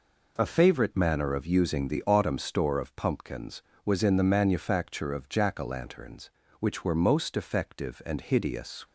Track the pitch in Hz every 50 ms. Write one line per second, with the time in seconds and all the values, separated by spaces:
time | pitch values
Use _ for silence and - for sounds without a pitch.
0 | _ _ _ _ _ _ _ - 107 - - - 170 185 170 131 117 - _ 95
1 | 90 82 80 73 73 69 69 69 67 80 87 92 90 82 - 71 69 65 73 -
2 | - - 104 104 95 87 69 64 - - - 98 80 73 69 69 65 - _ -
3 | - 95 76 - - - 71 60 55 53 - - _ _ _ _ _ 104 101 90
4 | 107 101 95 95 92 95 98 101 104 98 92 82 - - 104 90 85 - - -
5 | 82 71 71 71 65 _ - 110 104 98 - - 69 58 65 64 62 - - -
6 | 60 57 55 60 - - _ _ _ _ _ _ - 107 - - - 92 82 82
7 | 87 104 135 165 - - - 104 90 - - 98 85 _ - - 71 64 64 -
8 | - - 80 69 - - 135 113 - 71 60 57 - - - - - _